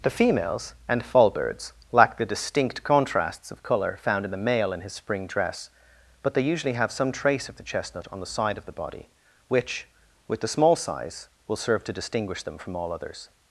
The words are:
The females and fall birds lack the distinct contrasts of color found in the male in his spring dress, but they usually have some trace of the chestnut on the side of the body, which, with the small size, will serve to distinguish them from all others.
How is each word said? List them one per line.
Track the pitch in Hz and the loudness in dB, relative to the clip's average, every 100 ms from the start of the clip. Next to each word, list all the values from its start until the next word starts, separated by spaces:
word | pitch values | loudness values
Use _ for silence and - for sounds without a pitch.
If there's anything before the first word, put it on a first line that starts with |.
The | 135 | -2
females | - 233 139 85 98 - - - | 4 4 4 0 -4 -8 -12 -2
and | 120 | -2
fall | - 135 107 | 4 8 8
birds | 80 58 - - - _ | 6 -4 -4 -12 -16 _
lack | 120 113 - | 8 8 6
the | |
distinct | 107 104 - 147 127 - | -4 -4 -2 0 0 -2
contrasts | - 143 135 - 82 - - | 4 4 4 0 -2 -6 -14
of | - | -14
color | - 117 95 92 | -2 0 0 -2
found | - 101 | -2 -2
in | 98 | -2
the | 95 | -4
male | 110 120 98 | 0 0 0
in | 90 | -4
his | 95 | -10
spring | - - 101 95 | -14 -6 -6 -4
dress, | - 87 - - _ _ - _ _ | -2 -4 -4 -16 _ _ -20 _ _
but | 139 | -2
they | 139 | 0
usually | 135 165 139 | 0 -2 -2
have | 120 110 | 0 -2
some | - 131 | 0 -2
trace | - 143 131 - | 2 0 0 -6
of | - | -14
the | - | -6
chestnut | 101 - 90 - | -6 -6 -12 -12
on | 98 | -12
the | 90 | -8
side | - 107 104 | -2 -2 -4
of | |
the | - | -10
body, | 82 85 - - _ _ _ _ | -10 -10 -10 -18 _ _ _ _
which, | 127 - - - _ _ _ - | 0 0 -10 -12 _ _ _ -8
with | 110 | -4
the | 110 | -2
small | - 160 | 4 4
size, | 165 - 71 60 - - _ - | 4 0 -6 -8 -12 -18 _ -8
will | 107 | -4
serve | - 107 | 0 0
to | - | 0
distinguish | 95 - 117 101 90 | -8 -6 -4 -4 -8
them | - 76 | -10 -12
from | - | -10
all | 90 87 | -6 -6
others. | 82 76 76 - _ _ | -6 -10 -12 -20 _ _